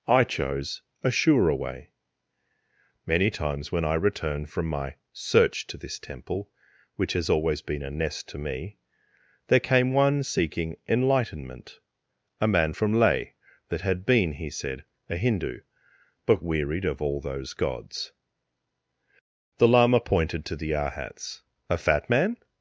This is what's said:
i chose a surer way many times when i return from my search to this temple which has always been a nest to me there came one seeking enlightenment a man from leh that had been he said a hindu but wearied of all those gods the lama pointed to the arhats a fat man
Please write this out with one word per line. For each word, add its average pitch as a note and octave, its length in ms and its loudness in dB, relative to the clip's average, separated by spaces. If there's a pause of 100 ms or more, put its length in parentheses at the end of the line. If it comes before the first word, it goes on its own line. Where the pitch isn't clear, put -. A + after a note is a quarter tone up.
i B2+ 160 6
chose C#2 580 -2 (220)
a B2+ 80 2
surer G#2+ 440 4
way C2 360 -8 (1120)
many F2 240 2
times D2 420 -4
when E2+ 140 0
i D#2 100 2
return D#2 500 0
from E2 220 -4
my C#2+ 280 -4 (180)
search - 540 2
to - 100 -12
this - 220 -10
temple F2 500 -6 (460)
which F#2+ 180 -2
has E2+ 160 -2
always D#2+ 320 2
been D2 220 -4
a C#2 80 -6
nest D2+ 380 -4
to - 80 -10
me D2 400 -6 (720)
there B2+ 120 4
came B2+ 340 0
one C#3 280 2
seeking E2+ 540 -2 (120)
enlightenment A2+ 920 -2 (600)
a A2 80 2
man D#2+ 260 2
from G#2 220 0
leh F2 320 2 (440)
that E2+ 120 -4
had F#2+ 240 -2
been G#2 280 2
he D2+ 160 -6
said C2+ 340 -6 (260)
a E2+ 80 -4
hindu E2+ 440 -2 (640)
but F#2+ 180 2
wearied D#2+ 420 -2
of C#2+ 160 -2
all C#2+ 200 -2
those C2+ 320 -6
gods B1+ 580 -6 (1500)
the A#2+ 100 6
lama A#2+ 320 6
pointed E2 460 0
to F2 100 -6
the D#2 200 -2
arhats C#2+ 680 -6 (260)
a F2 80 0
fat - 320 0
man E3+ 280 0 (240)